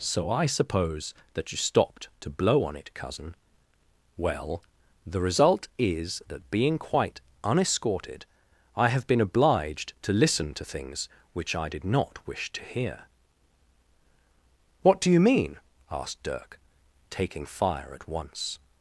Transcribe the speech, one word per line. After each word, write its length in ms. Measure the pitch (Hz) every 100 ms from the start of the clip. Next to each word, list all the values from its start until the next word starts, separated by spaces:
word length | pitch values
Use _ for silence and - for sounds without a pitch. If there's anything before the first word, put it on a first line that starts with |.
"So 300 | - - 85
I 160 | 123 156
suppose 640 | - - 98 82 78 - - _
that 160 | - -
you 80 | 76
stopped 500 | - - - - - _
to 100 | -
blow 320 | 71 95 139
on 120 | 80
it, 160 | 73 -
cousin. 400 | - 65 - 76 80 _ _ _ _ _ _ _ -
Well, 460 | 85 71 73 85 _ _ _ _
the 160 | - 90
result 460 | 90 87 151 202 - -
is 460 | 110 82 85 - -
that, 220 | 69 -
being 300 | 104 135 160
quite 420 | - 143 104 - _ _
unescorted, 840 | 101 151 185 - 117 92 - 65 - _ _ _ _
I 140 | - 120
have 160 | 131
been 160 | - 120
obliged 720 | 104 117 151 113 76 78 - _
to 100 | -
listen 400 | 101 156 - 78
to 100 | 69
things 460 | - 73 65 71 - - _
which 200 | 87 85
I 140 | 85 78
did 160 | 78
not 420 | 90 131 - - -
wish 240 | - -
to 80 | -
hear." 480 | - 120 120 64 - _ _ _ _ _ _ _ _ _ _ _ _ _ _ _ _ _
"What 180 | 185 190
do 100 | 180
you 80 | 175
mean?" 380 | 208 262 73 76 _ _ _
asked 320 | 71 67 -
Dirk, 380 | 76 65 - - _ _ _ _ _
taking 380 | - 92 78 71
fire 480 | - 95 73 69
at 120 | 67 -
once. 520 | 80 71 - - - _ _